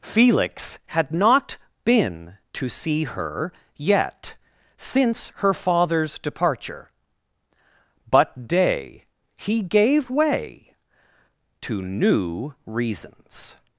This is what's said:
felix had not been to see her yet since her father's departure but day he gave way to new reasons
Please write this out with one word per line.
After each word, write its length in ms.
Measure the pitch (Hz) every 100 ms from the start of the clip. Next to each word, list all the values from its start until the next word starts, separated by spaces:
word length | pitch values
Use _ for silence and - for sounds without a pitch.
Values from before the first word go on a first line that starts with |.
felix 760 | - 220 247 151 90 - - - _
had 240 | 165 147
not 460 | 165 208 269 - - _ _
been 500 | - 247 113 82 82 98 _
to 140 | - 127
see 360 | - 160 151
her 480 | 139 95 80 80 170 _ _
yet 600 | - 151 196 76 _ - - _ _ _ _
since 540 | - 269 247 226 - -
her 180 | 202
father's 640 | 185 - 170 175 165 156 -
departure 720 | 147 - 175 127 - 160 - _ _ _ _ _ _ _ _ _ _ _ -
but 380 | 131 156 - 117
day 580 | 175 165 80 65 - _ _ _ _
he 240 | - 226
gave 480 | 185 208 220 302 254
way 680 | 262 311 120 76 57 _ _ _ _ _ _ _ _ _ _
to 200 | - 104
new 720 | 92 98 214 131 87 85 143 - -
reasons 920 | 113 120 101 - _ _ - - - _